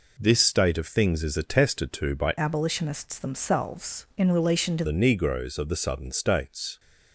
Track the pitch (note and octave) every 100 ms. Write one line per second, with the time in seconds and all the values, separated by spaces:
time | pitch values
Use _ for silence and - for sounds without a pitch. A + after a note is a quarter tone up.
0 | _ - G#2 A#2 - - F#2 E2 D#2 -
1 | G2+ E2 D#2+ D#2 - - C#3+ - D2 -
2 | C#2+ C#2+ D#2+ - D3+ D#3 D#3+ - D#3 D3
3 | - - C3+ C3+ - D#3+ - D#3 - -
4 | - - F#3 F3 E3 E3+ - E3 A2 D#2
5 | B2 G#2 D2+ B1+ B1+ - D2+ E2 - C2
6 | B1+ - - F2 C2 - - - _ _
7 | _